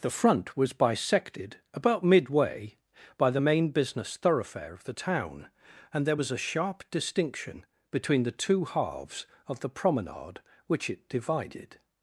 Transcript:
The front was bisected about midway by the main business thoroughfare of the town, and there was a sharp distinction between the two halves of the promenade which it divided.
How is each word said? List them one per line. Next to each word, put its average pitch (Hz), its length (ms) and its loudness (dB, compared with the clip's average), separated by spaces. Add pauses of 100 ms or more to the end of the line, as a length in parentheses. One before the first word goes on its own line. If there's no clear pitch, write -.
The 131 80 -2
front 139 480 2
was 135 160 2
bisected - 840 0 (180)
about 208 280 0
midway 143 720 4 (440)
by 131 100 6
the 127 100 2
main 151 340 4
business 131 440 -2
thoroughfare 101 580 -2
of - 120 -18
the 127 80 -8
town, 92 580 -6 (420)
and 143 160 -2
there 151 100 2
was 139 180 -2
a 120 60 -4
sharp 185 520 -4
distinction - 760 -4 (280)
between 135 320 2
the 117 80 0
two 190 320 0
halves 71 640 -4 (180)
of 131 140 -8
the 123 100 -6
promenade 98 720 -2 (260)
which 160 240 -2
it - 180 -10
divided. - 680 -6 (240)